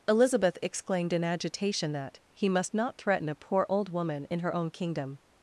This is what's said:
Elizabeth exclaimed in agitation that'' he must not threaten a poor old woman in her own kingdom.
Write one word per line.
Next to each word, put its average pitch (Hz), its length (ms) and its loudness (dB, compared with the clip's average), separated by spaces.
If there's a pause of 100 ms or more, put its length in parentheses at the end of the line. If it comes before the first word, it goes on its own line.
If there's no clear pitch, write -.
Elizabeth 220 560 4
exclaimed 175 500 -2
in 170 100 2
agitation 170 680 -2
that'' 139 300 -8 (100)
he - 180 0
must 180 240 0
not 226 240 -2
threaten 180 320 0
a 147 60 -4
poor - 340 0
old 196 200 0
woman 165 400 -4
in 170 120 -2
her 170 140 -2
own 170 200 -2
kingdom. 147 480 -6 (220)